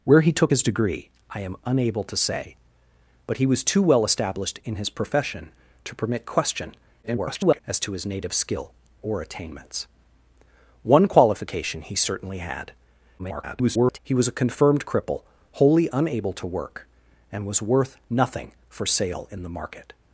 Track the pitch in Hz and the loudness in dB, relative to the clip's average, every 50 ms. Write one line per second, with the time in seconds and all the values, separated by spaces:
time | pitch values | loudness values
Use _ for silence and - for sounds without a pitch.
0 | _ 131 139 160 151 170 156 - 170 147 143 123 - 120 98 117 113 98 78 - | _ 8 8 8 8 6 4 4 2 2 2 2 2 0 0 2 0 0 -2 -4
1 | - _ _ _ _ _ - 104 98 92 92 - _ 120 127 135 123 117 104 110 | -10 _ _ _ _ _ -10 -10 -8 -8 -10 -8 _ -2 0 2 2 0 0 -2
2 | 98 - 104 - - - 127 - - - - _ _ _ _ _ _ _ _ _ | -6 -4 -4 -4 -2 -2 -4 -6 -8 -12 -16 _ _ _ _ _ _ _ _ _
3 | _ _ _ _ _ - 117 - 131 135 131 - - - - 196 196 170 139 120 | _ _ _ _ _ -6 -2 0 2 2 2 2 0 0 2 4 6 6 6 4
4 | 107 101 - - 113 95 95 98 95 - - - _ 123 107 95 104 - _ - | 4 2 0 -2 -2 -4 -4 -4 -6 -8 -8 -10 _ -8 -8 -6 -6 -6 _ -4
5 | 107 - - 147 139 - - 85 73 - _ _ _ _ _ _ _ - - - | -4 0 0 -2 -2 -2 -10 -12 -14 -16 _ _ _ _ _ _ _ -16 -8 -6
6 | 113 107 120 117 - - - 165 151 - - - - 85 - _ _ _ _ _ | -4 -4 -4 -6 -6 -2 -2 0 0 0 -6 -6 -10 -10 -14 _ _ _ _ _
7 | _ - 123 110 185 - - - 196 175 147 - _ - - - - - 98 90 | _ -6 -4 -2 -4 -4 -4 2 2 2 2 2 _ -8 -6 -6 -4 -6 -6 -6
8 | - 101 98 98 - 87 - - - - 104 78 69 - _ _ _ _ _ _ | -6 -6 -6 -4 -6 -4 -4 -4 -4 -2 -4 -4 -6 -10 _ _ _ _ _ _
9 | - 110 107 90 - - - - 87 80 73 69 - - - - - _ _ _ | -6 -4 -4 -4 -6 -8 -10 -12 -10 -12 -12 -14 -16 -12 -12 -12 -12 _ _ _
10 | _ _ _ _ _ _ _ _ - _ _ _ _ _ _ _ - 113 127 156 | _ _ _ _ _ _ _ _ -20 _ _ _ _ _ _ _ 4 6 6 6
11 | 196 190 - 165 131 110 101 - - - - 85 76 - - 80 80 - 104 - | 6 6 6 6 6 6 4 -2 -6 -6 -6 -6 -6 -6 -8 -8 -10 -6 -4 -4
12 | - - 98 - - 92 98 92 85 85 67 73 - - - _ _ _ _ _ | -2 -4 -4 -6 -8 -10 -10 -8 -8 -8 -8 -10 -10 -14 -18 _ _ _ _ _
13 | _ _ _ _ 92 92 - 73 - 71 - - 123 113 - 117 123 123 - - | _ _ _ _ -10 -8 -8 -8 -10 -10 -4 0 0 0 2 4 2 2 2 -2
14 | _ - 135 123 120 120 - - 131 117 - - 143 143 143 143 - - - - | _ -2 0 2 2 0 0 -2 -2 -2 2 4 4 4 4 2 0 -2 -2 -2
15 | - - 73 - _ _ _ _ _ _ _ - 143 143 156 165 170 - - 131 | -2 -2 -6 -6 _ _ _ _ _ _ _ 4 6 6 6 6 4 2 0 -2
16 | 156 160 135 110 98 98 92 - - 90 87 87 71 - _ - - _ _ _ | -2 0 -2 -2 -4 -4 -6 -6 -8 -6 -6 -6 -6 -8 _ -18 -18 _ _ _
17 | _ _ _ _ _ _ - 101 101 98 104 - 107 104 123 135 131 131 - _ | _ _ _ _ _ _ -8 -6 -6 -4 -4 -4 0 2 2 2 2 0 -6 _
18 | _ _ 117 123 127 - - 82 - - _ _ _ _ - - 107 - - - | _ _ 0 0 0 0 0 -12 -12 -12 _ _ _ _ -8 -6 -4 -2 0 0
19 | 107 90 85 - - _ 104 92 87 85 87 82 78 - - - - - - _ | -2 -2 -4 -8 -10 _ -12 -10 -10 -10 -8 -10 -10 -10 -12 -18 -20 -20 -20 _
20 | _ _ | _ _